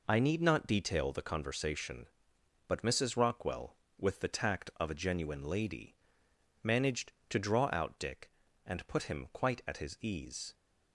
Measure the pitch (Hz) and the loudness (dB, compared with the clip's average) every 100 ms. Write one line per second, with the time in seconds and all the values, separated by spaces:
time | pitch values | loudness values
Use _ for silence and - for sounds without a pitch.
0 | - 107 135 165 170 156 - 104 - 85 | 4 4 4 4 4 4 4 2 4 0
1 | 69 67 - 80 69 - 78 76 - 62 | 2 -2 -2 -4 -2 -2 -2 -2 -6 -10
2 | 58 _ _ _ _ _ - - 110 - | -14 _ _ _ _ _ -4 0 2 0
3 | 127 120 120 - 78 65 - _ _ - | 0 2 2 2 -4 -4 -8 _ _ -2
4 | 95 - 90 - 110 92 - - 80 78 | 0 0 -4 0 0 0 -6 -4 -4 0
5 | 92 90 76 71 71 98 110 60 - _ | 0 0 -2 -4 -2 -2 -2 -6 -12 _
6 | _ _ _ _ _ _ 107 120 135 123 | _ _ _ _ _ _ 0 2 2 0
7 | - _ _ 113 98 113 135 85 76 - | -8 _ _ 0 4 4 4 0 -2 -4
8 | 69 65 - _ _ _ - - - 147 | -6 -6 -18 _ _ _ -6 -6 -2 -4
9 | - 76 65 - 131 120 - - 71 - | -2 -6 -6 -2 -2 -2 -6 -8 -8 -6
10 | 113 87 64 - - - _ _ _ | -4 -4 -6 -10 -12 -14 _ _ _